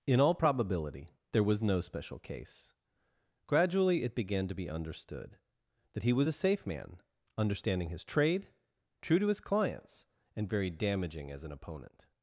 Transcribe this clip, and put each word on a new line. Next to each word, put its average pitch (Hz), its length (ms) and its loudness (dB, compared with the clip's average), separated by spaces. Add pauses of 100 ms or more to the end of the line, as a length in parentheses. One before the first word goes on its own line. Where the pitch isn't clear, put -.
In 127 120 6
all 151 140 6
probability 92 760 0 (220)
there 113 120 4
was 104 180 4
no 98 180 4
special - 380 -8
case. - 560 -12 (720)
Gradually 180 580 4
it 117 120 -4
began 98 320 0
to 92 80 -4
be 90 140 -4
understood 78 680 -8 (540)
that - 100 -4
he 120 100 4
was 135 140 4
a 156 80 0
safe 196 320 0
man, 82 380 -8 (340)
understanding 98 520 0
his 82 160 -8
trade, 165 420 0 (560)
true 165 160 4
to 208 80 2
his 208 140 0
clients, - 680 -4 (300)
and 104 120 -4
very 98 220 0
damaging 80 600 -2
as 71 100 -10
an 78 80 -8
opponent. 73 580 -12 (140)